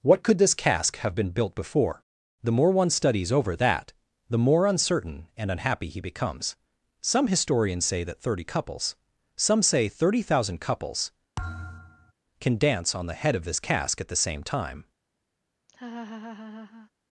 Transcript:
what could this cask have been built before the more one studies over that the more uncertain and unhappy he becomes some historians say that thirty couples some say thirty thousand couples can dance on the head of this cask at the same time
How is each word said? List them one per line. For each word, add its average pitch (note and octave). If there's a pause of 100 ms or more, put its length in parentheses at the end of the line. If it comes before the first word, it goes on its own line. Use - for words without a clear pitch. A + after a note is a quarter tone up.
what F3
could G#3
this G3
cask -
have G#2
been F#2+
built G2
before G2 (380)
the A2+
more C#3+
one F#3
studies A2
over G#2
that A#2 (380)
the A#2
more C#3+
uncertain G#2
and G#2
unhappy F#2
he F#2
becomes F2+ (460)
some C#4
historians A2+
say F2
that E2+
thirty F#2+
couples - (400)
some G#3+
say A#2+
thirty G3+
thousand G#2
couples - (1300)
can B2
dance G#2
on F2+
the E2+
head D3+
of E2+
this E2+
cask -
at F2+
the F2+
same D2+
time C#2+ (2250)